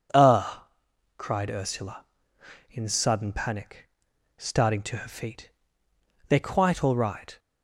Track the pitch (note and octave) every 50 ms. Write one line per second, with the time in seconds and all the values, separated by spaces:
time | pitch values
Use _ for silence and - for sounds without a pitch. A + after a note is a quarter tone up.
0 | _ _ - C#3 C#3 C3 A#2+ G2+ F#2+ - - - - _ _ _ _ _ _ _
1 | _ _ _ - - - A2+ G2+ G2+ G2+ A2+ G2+ F#2+ - - - G2 F#2+ F#2 -
2 | _ _ _ _ _ _ _ _ - - - - _ _ - B2 A2+ G#2 - -
3 | - C3 A2+ G#2 G#2+ G2+ G2+ - - B2 G#2+ G2+ - _ - - - _ _ _
4 | _ _ _ _ _ _ _ _ - - - - A#2+ A2 A2 G#2 G#2 - - G#2+
5 | - - - - - A2+ - - - _ _ _ _ _ _ _ _ _ _ _
6 | _ _ _ _ _ _ C#3+ C#3 - - - G3 F#3 F3+ F3+ - - C3+ B2+ A#2+
7 | A#2 G#2 F#2 - - - - _ _ _ _ _